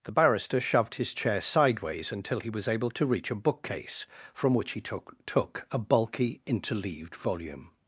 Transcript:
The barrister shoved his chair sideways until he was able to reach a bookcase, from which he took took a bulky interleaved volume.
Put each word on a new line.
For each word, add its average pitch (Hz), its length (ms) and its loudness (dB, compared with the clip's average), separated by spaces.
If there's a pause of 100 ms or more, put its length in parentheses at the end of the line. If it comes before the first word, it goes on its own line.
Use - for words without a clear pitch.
The - 80 -10
barrister 123 520 4
shoved - 340 2
his - 180 -4
chair 104 280 0
sideways 101 720 2
until 104 260 -4
he 117 100 -6
was 107 200 -4
able 113 220 0
to - 140 0
reach 120 260 0
a 107 100 -4
bookcase, - 640 -4 (280)
from 131 200 2
which 117 180 0
he 107 100 -6
took - 320 -10 (120)
took - 480 -2
a 131 60 -2
bulky 117 680 2
interleaved 92 680 -4
volume. 80 560 -6 (160)